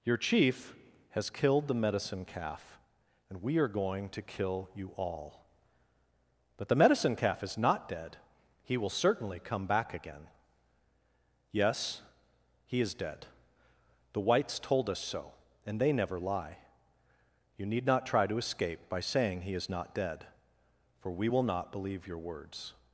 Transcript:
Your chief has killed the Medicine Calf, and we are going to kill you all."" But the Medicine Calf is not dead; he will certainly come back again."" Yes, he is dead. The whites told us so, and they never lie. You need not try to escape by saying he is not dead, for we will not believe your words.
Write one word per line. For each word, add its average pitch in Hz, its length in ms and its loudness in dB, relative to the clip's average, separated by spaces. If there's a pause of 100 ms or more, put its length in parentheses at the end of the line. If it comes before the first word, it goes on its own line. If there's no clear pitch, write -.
Your 120 140 4
chief - 560 2 (360)
has 107 200 -4
killed 143 380 4
the 135 60 0
Medicine 101 500 0
Calf, - 560 -10 (500)
and 92 120 -12
we 143 160 0
are 147 100 4
going 98 420 -2
to 104 120 -8
kill 95 520 -2
you 95 220 -8
all."" 82 480 -6 (1120)
But - 120 -10
the 131 120 6
Medicine 165 360 6
Calf 98 260 0
is 95 140 -8
not 131 320 2
dead; 82 260 -8 (480)
he 127 140 -2
will 101 260 -2
certainly 107 360 0
come 98 260 -4
back 107 280 2
again."" 76 360 -12 (1200)
Yes, - 500 0 (640)
he 123 140 -2
is 107 140 0
dead. - 320 -8 (880)
The 107 80 -2
whites 117 360 4
told 131 320 2
us 90 100 -2
so, 78 340 -8 (320)
and 110 160 -4
they 143 100 4
never 95 280 0
lie. 87 380 -4 (1000)
You 101 80 -6
need 117 220 0
not 131 180 4
try 104 220 4
to 107 100 -2
escape - 520 -4
by 92 100 -2
saying 95 420 0
he 95 140 -6
is 87 120 -4
not 90 280 -6
dead, 85 320 -4 (720)
for 95 120 -6
we 92 160 -2
will 123 180 2
not 90 280 -2
believe 98 340 -6
your 87 140 -8
words. 82 560 -12 (200)